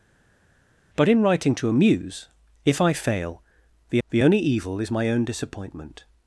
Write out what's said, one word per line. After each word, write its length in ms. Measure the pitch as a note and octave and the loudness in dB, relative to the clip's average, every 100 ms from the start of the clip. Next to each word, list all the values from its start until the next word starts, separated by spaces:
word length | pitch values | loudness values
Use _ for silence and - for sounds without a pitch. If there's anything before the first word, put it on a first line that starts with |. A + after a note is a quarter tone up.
| _ _ _ _ _ _ _ _ _ | _ _ _ _ _ _ _ _ _
But 140 | - F#3+ | 0 4
in 140 | A#3 | 4
writing 320 | G3+ F3 C#3+ A#2+ | 4 2 0 0
to 140 | A#2 | 0
amuse, 580 | A#2 G#3+ G#2 F#2 - - _ _ _ | 4 4 2 -2 -16 -20 _ _ _
if 160 | D3 C#3+ | -2 2
I 120 | F3 | 0
fail, 500 | D#3 - G2+ E2+ E2 _ _ _ _ _ | 0 -4 -4 -6 -10 _ _ _ _ _
the 140 | A#2+ - | -4 0
the 140 | A#2 | 2
only 160 | C#3 G#3 | 4 4
evil 420 | E3 A#2 F#2 G2 | 0 -2 -4 -8
is 100 | A2 | -4
my 180 | A2+ A2+ | -4 -2
own 140 | A#2+ | -2
disappointment. 800 | A2+ G#2+ G#2+ - F#2+ E2 D2+ - _ _ | -2 -6 -10 -10 -14 -14 -16 -20 _ _